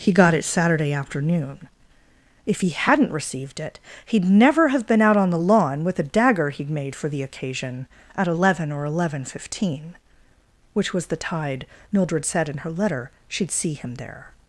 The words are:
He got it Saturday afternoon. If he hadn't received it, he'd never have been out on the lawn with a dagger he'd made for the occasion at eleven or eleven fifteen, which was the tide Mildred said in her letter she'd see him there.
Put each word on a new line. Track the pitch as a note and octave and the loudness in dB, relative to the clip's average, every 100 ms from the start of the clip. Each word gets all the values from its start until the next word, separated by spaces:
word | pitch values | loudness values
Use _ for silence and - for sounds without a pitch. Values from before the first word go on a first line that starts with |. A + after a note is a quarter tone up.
He | - | 4
got | F#3 F3 | 6 6
it | D#3+ | 4
Saturday | - - E3+ D#3+ D3+ | 0 0 2 2 0
afternoon. | C#3+ C#3 C#3+ D3 F3 C3+ C#3 - _ _ _ _ _ _ _ - | -4 -6 -4 -2 -2 -4 -10 -20 _ _ _ _ _ _ _ -4
If | G3+ | -2
he | F#3 | -2
hadn't | - - D4 C4 | 0 2 4 2
received | D3+ - C3 C3+ - | 0 -6 -10 -10 -10
it, | D#3 - - - - | -12 -14 -20 -20 -2
he'd | A3+ | 0
never | F3+ G3+ B3+ D#4 D#4 | 6 8 8 6 2
have | C4+ G#3+ | 2 2
been | A3 | 4
out | G#3+ G#3 | 6 4
on | F#3 | 2
the | E3+ | 0
lawn | E3+ A3 D3+ C#3+ | 4 4 4 -2
with | E3+ F3+ | -2 -2
a | |
dagger | D3 G#3+ B3 F#3+ D3 | 0 2 2 2 0
he'd | C3+ C#3+ | -2 -6
made | D3+ C#3 - | -4 -6 -6
for | D3+ | -6
the | C#3+ | -4
occasion | C3+ - C3 B2+ C3 B2+ C3 - _ - | -6 -8 -8 -6 -8 -8 -12 -18 _ -4
at | F3+ | -2
eleven | E3 F#3+ F3 D3+ | 2 2 2 -4
or | D3 D3 | -4 -4
eleven | D#3+ E3+ C#3+ B2+ | -2 -2 -4 -10
fifteen, | - - - F#3+ D3 D#3+ - _ _ _ _ _ _ _ | -12 -12 -4 -4 -4 -10 -20 _ _ _ _ _ _ _
which | G#3+ F#3+ | -4 -2
was | F#3 - | -4 -4
the | D#3+ | -6
tide | - E3 D3 C3+ - - _ | -6 -6 -6 -8 -10 -20 _
Mildred | G3+ F3 D#3+ | 0 0 -2
said | - F3 D#3 | -2 -2 -2
in | C#3+ | -6
her | E3 | -8
letter | E3 G#3 C3+ B2+ _ _ | -2 -2 -2 -8 _ _
she'd | - E3+ | -6 -4
see | - F3 | -2 -4
him | C#3+ B2 A#2+ | -6 -10 -10
there. | G#2 B2 - _ | -12 -14 -20 _